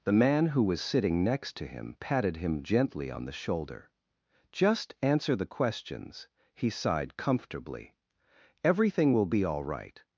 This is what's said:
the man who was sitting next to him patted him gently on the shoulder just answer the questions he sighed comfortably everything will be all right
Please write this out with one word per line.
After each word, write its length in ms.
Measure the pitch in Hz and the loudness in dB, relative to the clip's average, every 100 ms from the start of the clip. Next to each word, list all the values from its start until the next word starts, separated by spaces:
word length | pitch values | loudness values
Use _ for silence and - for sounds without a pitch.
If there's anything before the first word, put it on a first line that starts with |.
the 80 | - | 4
man 360 | 104 127 147 165 | 6 6 4 2
who 160 | 139 | 2
was 180 | 101 87 | 2 0
sitting 420 | - 139 95 85 | 0 0 2 2
next 320 | 98 135 - - | 2 0 -6 -12
to 100 | 73 | -10
him 280 | 62 57 - | -10 -12 -12
patted 380 | - 135 98 80 | -2 0 0 -2
him 260 | 87 76 | -2 -2
gently 480 | 69 110 131 76 67 | 0 2 2 -4 -8
on 140 | 60 | -6
the 60 | 64 | -8
shoulder 600 | - - 85 73 58 - _ _ _ _ _ _ | -8 -4 -4 -4 -12 -18 _ _ _ _ _ _
just 440 | - 196 220 - - | 0 2 2 -6 -2
answer 340 | 131 147 - | 0 2 0
the 100 | 117 | -2
questions 800 | 90 - 123 - - 60 - - - _ _ | -2 -2 -2 -2 -10 -12 -12 -16 -20 _ _
he 140 | - 117 | -4 -4
sighed 480 | - 110 80 69 - | -2 -2 -2 -4 -4
comfortably 760 | - 127 - 71 69 60 55 _ _ _ _ _ _ _ | -2 -2 -2 -12 -10 -12 -14 _ _ _ _ _ _ _
everything 520 | 156 180 220 - 147 | 0 2 2 4 4
will 140 | 117 98 | 4 4
be 160 | 107 | 2
all 220 | 92 73 | 2 -2
right 380 | 71 67 50 - _ | -4 -6 -10 -20 _